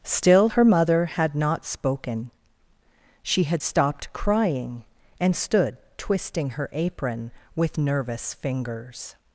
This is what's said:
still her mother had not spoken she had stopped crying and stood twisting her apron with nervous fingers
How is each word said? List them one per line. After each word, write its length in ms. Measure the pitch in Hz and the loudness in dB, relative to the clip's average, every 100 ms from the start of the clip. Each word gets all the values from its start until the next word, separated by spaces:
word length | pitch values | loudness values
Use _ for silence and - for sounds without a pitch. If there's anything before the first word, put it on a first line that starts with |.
still 460 | - - 180 185 220 | -6 0 6 6 6
her 180 | 240 | 6
mother 420 | 240 175 165 165 170 | 6 6 4 2 0
had 280 | - 160 | 0 -2
not 300 | 147 151 160 | 0 0 -2
spoken 640 | - - 135 135 - 113 117 _ _ _ _ _ _ _ _ _ | -6 -4 -2 -2 -4 -6 -8 _ _ _ _ _ _ _ _ _
she 200 | - - | -4 0
had 200 | 151 165 | 0 0
stopped 520 | - - 143 - - | 0 0 0 -2 -12
crying 720 | - - 214 214 135 123 120 - _ _ _ | -2 0 2 2 0 -4 -10 -14 _ _ _
and 160 | 180 | 0
stood 440 | 175 - 214 127 - _ - | 0 0 2 2 -4 _ -14
twisting 540 | - 190 - - 139 | -4 -4 -2 -6 -6
her 180 | 123 139 | -6 -8
apron 600 | 151 175 - 127 117 117 - _ | -4 -4 -4 -6 -6 -10 -14 _
with 240 | - 165 - | -4 -2 0
nervous 560 | 143 143 123 113 - | 0 0 -4 -8 -10
fingers 840 | - 139 131 120 113 120 117 - - _ | -6 -4 -4 -6 -8 -12 -16 -18 -20 _